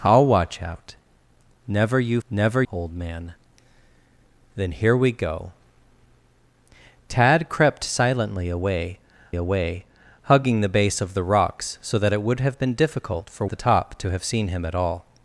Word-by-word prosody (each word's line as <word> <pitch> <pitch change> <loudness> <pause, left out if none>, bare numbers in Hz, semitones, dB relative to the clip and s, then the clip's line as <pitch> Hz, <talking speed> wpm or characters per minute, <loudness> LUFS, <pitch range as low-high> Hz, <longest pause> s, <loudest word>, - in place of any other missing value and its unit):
"I'll 125 +8 +8
watch 90 -11 +2
out - - -12 0.7
never 110 +5 +2
you 120 -1 0
never, 110 +5 +2
old 85 -1 -7
man." 85 0 -10 1.2
"Then 95 -3 -4
here 110 +6 +3
we 130 0 +3
go." 90 -4 -6 1.6
Tad 155 +7 +5
crept 150 -3 +2
silently 110 -8 0
away 90 0 -3 0.3
away, 85 0 -3 0.4
hugging 130 -5 +4
the 100 -2 +1
base 100 0 +2
of 95 -2 -5
the 95 - -2
rocks 105 +3 0
so - - -2
that 105 0 +2
it 105 - 0
would 120 +4 -1
have 135 0 -1
been 130 -2 0
difficult 155 - -2
for - - -5
the - - -8
top - - +1
to 95 - -5
have 95 -1 -5
seen 110 -5 -1
him 90 -2 -5
at 80 - -6
all. 90 -1 -2
105 Hz, 155 wpm, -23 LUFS, 90-120 Hz, 1.6 s, I'll